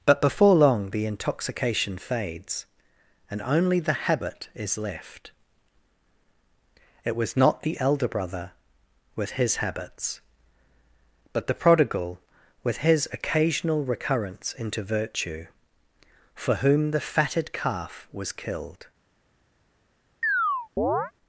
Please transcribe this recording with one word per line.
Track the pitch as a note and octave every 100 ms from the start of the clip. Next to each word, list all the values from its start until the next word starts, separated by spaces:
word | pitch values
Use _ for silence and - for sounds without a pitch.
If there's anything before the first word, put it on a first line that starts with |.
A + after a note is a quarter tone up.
But | - C#3+
before | C#3+ - G3+
long | F3 D3 A#2 G2
the | G#2+
intoxication | G#2+ G#2 - - - - B2 A2 - F#2
fades, | - A#2+ F#2+ E2 - - - _ _ _ _ _ _
and | G#2
only | B2 D3+ F3+ F3+
the | D#3
habit | C3+ - D3 F2+ - -
is | - G#2 -
left. | G#2+ D#2+ - - - _ _ _ _ _ _ _ _ _ _ _ _ _ _ _ _ _
It | A#2+
was | A2+ A2+ C3
not | C3+ -
the | D#3 F3
elder | C3 C#3+ B2
brother | G#2+ F#2 F2+ F2+ _ _ _ _ _ _
with | - G2+
his | - A#2+ -
habits, | G2+ F2 F2+ - - - _ _ _ _ _ _ _ _ _ _ _
but | A#2 -
the |
prodigal | - E3+ E3 B2+ F#2+ F2 F2+ _ _ _ _
with | A#2+ -
his | D#3+ D#3+ -
occasional | - - D#3 D#3+ D#3 E3 D#3
recurrence | C3 A#2 - C3 G2 F#2+ -
into | - A2+ G#2+
virtue, | F#2+ G#2+ A2 - F2+ D#2+ E2 _ _ _ _ _ _ _ _
for | - -
whom | A2 C#3 D3 D3+
the | D3+
fatted | - - D3 E3 D3+
calf | - C#3 G2 F2 - -
was | G2+ G2
killed. | - - E2+ D#2+ E2+ - _ _ _ _ _ _ _ _ _ _ _ _ _ - C6+ C6+ C6 A#5 - C5 F5 A#4+ _